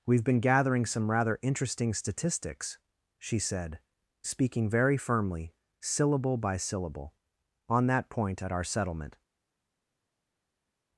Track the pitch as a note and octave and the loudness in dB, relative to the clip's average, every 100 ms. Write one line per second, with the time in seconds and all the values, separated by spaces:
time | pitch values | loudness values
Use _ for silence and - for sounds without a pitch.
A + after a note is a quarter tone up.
0 | - A#2+ A2+ B2 B2 C3+ C3+ B2+ A2+ A#2 | 4 2 4 2 4 4 4 2 0 0
1 | G#2+ A2+ A2+ G#2+ B2+ C3+ C3 - A#2+ G#2+ | 2 2 2 0 -2 -2 -4 -2 -2 -2
2 | - - E3+ - D#2+ - - - _ _ | -4 -2 -2 -2 -6 -8 -12 -12 _ _
3 | _ _ - A2+ - F#2+ E2+ D#2 _ _ | _ _ -4 -2 0 -4 -6 -10 _ _
4 | _ _ - - C3 A#2+ G#2+ A#2 C3 C#3 | _ _ -10 0 0 2 2 4 4 2
5 | - A#2 G2+ E2+ E2 _ _ _ - - | 2 0 0 -4 -8 _ _ _ -6 2
6 | D3 C#3 C3 B2 G#2 F#2 - G2+ F2 C#2+ | 2 2 0 0 -2 -2 -2 -4 -4 -8
7 | C#2+ _ _ _ _ _ - A#2+ B2+ C3 | -12 _ _ _ _ _ 0 2 4 2
8 | - - G2+ F#2+ F#2 F2+ F2 A2 F#2 D#2+ | -2 -2 -2 -2 -4 -2 -2 -2 -2 -4
9 | C#2+ - _ _ _ _ _ _ _ _ | -8 -14 _ _ _ _ _ _ _ _
10 | _ _ _ _ _ _ _ _ _ | _ _ _ _ _ _ _ _ _